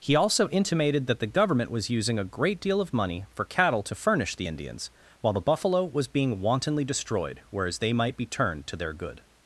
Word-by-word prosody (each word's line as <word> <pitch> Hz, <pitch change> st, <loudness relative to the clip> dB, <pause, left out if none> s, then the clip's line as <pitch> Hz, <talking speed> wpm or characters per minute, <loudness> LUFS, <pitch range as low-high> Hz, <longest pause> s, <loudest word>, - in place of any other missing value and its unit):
He 145 Hz, -, +4 dB
also 205 Hz, +5 st, +5 dB
intimated 160 Hz, -7 st, +2 dB
that 125 Hz, -3 st, 0 dB
the 115 Hz, -, -2 dB
Government 120 Hz, -, +2 dB
was 115 Hz, -2 st, -3 dB
using 115 Hz, 0 st, +1 dB
a 100 Hz, -, -1 dB
great 160 Hz, -, -1 dB
deal 195 Hz, +2 st, +1 dB
of 185 Hz, -, -5 dB
money 95 Hz, -6 st, -2 dB
for -, -, -5 dB
cattle -, -, +3 dB
to -, -, -6 dB
furnish -, -, +1 dB
the 90 Hz, -, -5 dB
Indians, 70 Hz, -7 st, -8 dB, 0.3 s
while 110 Hz, -, +2 dB
the 100 Hz, -, -1 dB
buffalo 180 Hz, -, +2 dB
was 145 Hz, -6 st, -2 dB
being 135 Hz, -5 st, 0 dB
wantonly 135 Hz, +8 st, +1 dB
destroyed, 140 Hz, 0 st, -3 dB
whereas 90 Hz, -3 st, -3 dB
they 115 Hz, 0 st, +1 dB
might 120 Hz, +2 st, +1 dB
be 120 Hz, -, -5 dB
turned 75 Hz, -4 st, -2 dB
to -, -, -7 dB
their 80 Hz, -, -5 dB
good. 75 Hz, -, -11 dB
120 Hz, 215 wpm, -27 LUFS, 100-155 Hz, 0.3 s, also